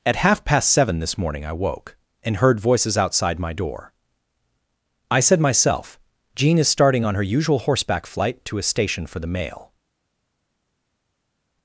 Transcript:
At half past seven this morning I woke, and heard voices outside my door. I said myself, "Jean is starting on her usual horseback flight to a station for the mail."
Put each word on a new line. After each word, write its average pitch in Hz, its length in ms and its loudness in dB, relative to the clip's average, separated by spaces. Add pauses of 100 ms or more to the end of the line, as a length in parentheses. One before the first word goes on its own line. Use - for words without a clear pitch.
At 123 100 2
half 202 280 2
past - 280 0
seven 104 280 2
this 80 180 -6
morning 76 280 -4
I 80 80 -8
woke, 85 420 -6 (280)
and 110 140 -2
heard 123 220 4
voices 113 380 2
outside 87 420 -2
my 82 140 -6
door. 78 400 -8 (1160)
I 127 80 2
said 165 200 4
myself, 135 600 0 (360)
"Jean 156 220 4
is 156 100 4
starting 131 380 2
on 104 100 -2
her 101 80 0
usual 139 360 0
horseback 110 460 -2
flight 107 400 -4
to 107 120 -6
a 98 60 -4
station - 420 -2
for - 140 -12
the 82 80 -6
mail." 85 440 -8 (1900)